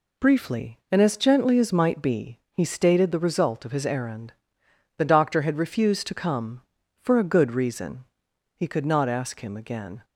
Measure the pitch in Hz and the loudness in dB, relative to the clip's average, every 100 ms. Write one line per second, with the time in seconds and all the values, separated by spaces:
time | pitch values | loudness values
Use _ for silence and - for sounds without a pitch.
0 | _ _ 262 269 - 127 117 - _ 190 | _ _ 2 2 0 -8 -8 -18 _ 4
1 | 208 - 269 277 254 247 226 180 165 156 | 4 4 2 4 4 2 2 2 2 0
2 | 139 110 110 - _ - 123 - 175 175 | -4 -4 -8 -16 _ -4 -4 2 2 4
3 | 185 165 170 156 147 113 117 143 139 139 | 2 0 -2 0 -2 -2 -6 -6 -4 -4
4 | 120 110 113 _ _ _ _ _ _ _ | -6 -10 -14 _ _ _ _ _ _ _
5 | 151 156 156 165 151 151 165 - 214 202 | 4 4 4 0 -2 -4 -4 0 0 0
6 | - - 180 131 113 123 _ _ _ _ | -6 -6 -4 -4 -6 -12 _ _ _ _
7 | - 247 180 180 131 123 123 - 82 127 | 0 2 4 2 2 0 -2 -4 -12 -12
8 | - _ _ _ _ _ 175 156 143 156 | -18 _ _ _ _ _ -6 -4 0 0
9 | 127 120 127 - 110 104 110 117 98 107 | 0 -2 -6 -10 -10 -12 -10 -10 -10 -14
10 | _ | _